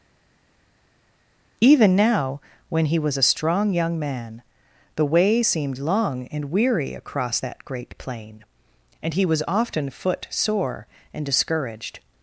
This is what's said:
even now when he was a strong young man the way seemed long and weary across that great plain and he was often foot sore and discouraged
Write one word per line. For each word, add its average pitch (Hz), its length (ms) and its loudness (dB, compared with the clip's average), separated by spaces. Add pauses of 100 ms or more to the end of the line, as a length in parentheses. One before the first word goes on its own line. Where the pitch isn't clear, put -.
(1600)
even 233 340 8
now 180 440 2 (300)
when 160 180 2
he 165 120 2
was 147 180 0
a 135 60 0
strong 190 480 0
young 170 260 0
man 123 440 -6 (540)
the 156 100 2
way 185 360 4
seemed 143 380 -2
long 143 520 -2
and 147 200 -4
weary 180 440 0
across 123 460 -4
that - 260 -8
great 123 340 -8
plain 110 460 -10 (580)
and 160 120 -2
he 185 120 2
was 160 220 2
often 175 420 -2
foot - 400 -4
sore 131 580 -2 (240)
and 147 140 -6
discouraged 135 760 -4 (220)